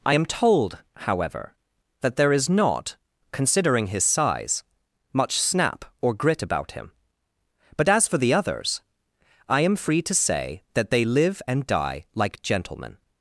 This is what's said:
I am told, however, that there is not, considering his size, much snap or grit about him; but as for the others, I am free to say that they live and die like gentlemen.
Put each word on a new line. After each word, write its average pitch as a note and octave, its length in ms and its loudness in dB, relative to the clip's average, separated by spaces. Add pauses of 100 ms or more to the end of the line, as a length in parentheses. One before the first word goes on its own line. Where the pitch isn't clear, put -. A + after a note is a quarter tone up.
I C#3 120 2
am D3+ 120 4
told, E3+ 540 2 (180)
however, E2+ 580 -4 (460)
that B2 140 -2
there C#3+ 180 4
is C#3 160 2
not, E3+ 460 0 (380)
considering C3+ 540 2
his G2 180 -2
size, E2+ 580 -2 (480)
much C3 300 0
snap - 420 -2 (180)
or A#2+ 120 2
grit C#3+ 280 0
about E2 300 -4
him; - 220 -16 (840)
but D3+ 140 2
as G#3+ 180 4
for F3 100 0
the B2+ 160 4
others, G2+ 480 -2 (680)
I C3+ 120 2
am F3+ 140 2
free E3 280 0
to - 100 -4
say D2 500 -2 (100)
that A2+ 180 0
they A#2+ 120 2
live D3 440 2
and C3 180 -2
die D2 400 -2 (100)
like G#2 280 -2
gentlemen. C#2 560 -6 (220)